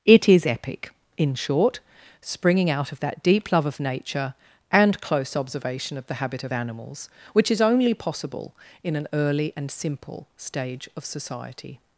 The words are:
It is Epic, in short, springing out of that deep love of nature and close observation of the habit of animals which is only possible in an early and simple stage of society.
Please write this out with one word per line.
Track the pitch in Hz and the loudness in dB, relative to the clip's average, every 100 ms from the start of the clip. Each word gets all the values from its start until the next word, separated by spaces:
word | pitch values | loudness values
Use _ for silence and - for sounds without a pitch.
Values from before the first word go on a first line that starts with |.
It | - 220 - | 10 8 10
is | 185 151 | 6 4
Epic, | 113 - - - _ _ | -4 -8 -12 -14 _ _
in | - 147 | -2 -2
short, | 127 - 143 233 - _ _ - _ | -2 -2 2 0 0 _ _ -20 _
springing | - - 180 185 180 | -14 0 2 4 2
out | 143 143 | 0 -4
of | 147 | -6
that | 139 - | -8 -2
deep | 180 208 - | 2 2 4
love | 175 147 | 2 2
of | - | -4
nature | 139 131 - 143 135 - _ _ _ | -4 -4 -6 -6 -6 -10 _ _ _
and | 196 208 190 | 4 4 2
close | - 147 131 151 | -2 -2 -2 -4
observation | 131 139 127 131 - 139 | -4 -6 -8 -8 -8 -10
of | 127 | -10
the | 127 | -6
habit | 131 127 | -6 -6
of | 127 | -6
animals | 123 120 113 117 143 - _ - | -6 -6 -8 -14 -16 -18 _ 0
which | 214 220 | 0 2
is | 214 | 2
only | 220 247 240 | 4 4 2
possible | 226 - - 139 - - _ - - | 0 -4 -6 -8 -10 -12 _ -20 -10
in | 180 | -4
an | 151 151 | -4 -2
early | 151 147 147 151 - | 0 0 0 -2 -6
and | 139 | -10
simple | - 160 139 - - - _ | -6 -6 -6 -10 -16 -16 _
stage | - 143 127 127 - - | -10 -8 -8 -10 -14 -14
of | |
society. | - 147 - 123 123 123 131 127 _ | -12 -12 -10 -12 -12 -14 -16 -18 _